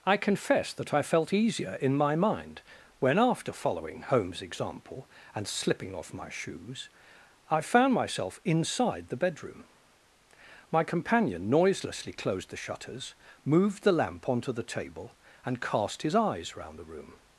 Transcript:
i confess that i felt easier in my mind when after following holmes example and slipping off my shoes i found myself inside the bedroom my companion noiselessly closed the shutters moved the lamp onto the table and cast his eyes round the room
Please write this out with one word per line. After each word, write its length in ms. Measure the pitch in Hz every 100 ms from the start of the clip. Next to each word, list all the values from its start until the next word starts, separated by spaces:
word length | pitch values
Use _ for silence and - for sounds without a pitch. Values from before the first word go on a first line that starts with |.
i 140 | - 202
confess 560 | - 196 - 269 -
that 220 | - 120
i 80 | 147
felt 280 | 139 165 156
easier 440 | 196 226 - 92
in 200 | - 135
my 200 | 139 147
mind 480 | 156 208 113 78 78 - - - _
when 220 | 127 165
after 340 | 247 202 -
following 480 | - 139 87 80 -
holmes 400 | - 131 90 -
example 680 | 92 - 104 - - - - - -
and 120 | 110 101
slipping 460 | - - - 92
off 180 | 90 -
my 160 | - -
shoes 640 | - - - 98 135 - _ - - - _ -
i 120 | 156
found 320 | - 240 262
myself 460 | 196 107 - 95 -
inside 680 | - 160 - - 240 87 90
the 140 | 123
bedroom 440 | 180 147 - - - _ _ _ _ _ _ - - - -
my 120 | 160
companion 680 | 160 170 - 233 170 85 98
noiselessly 640 | 147 190 185 - - -
closed 360 | - - 95 -
the 80 | -
shutters 560 | - - - 127 - - - -
moved 380 | 131 160 208 196
the 80 | 208
lamp 360 | 165 101 85 -
onto 240 | 123 127
the 120 | 117
table 500 | - - 71 - 110 _ - -
and 160 | - 123
cast 400 | - 123 101 -
his 140 | 156
eyes 400 | 202 208 98 82
round 240 | - 80 78
the 100 | 78
room 320 | 78 65 - _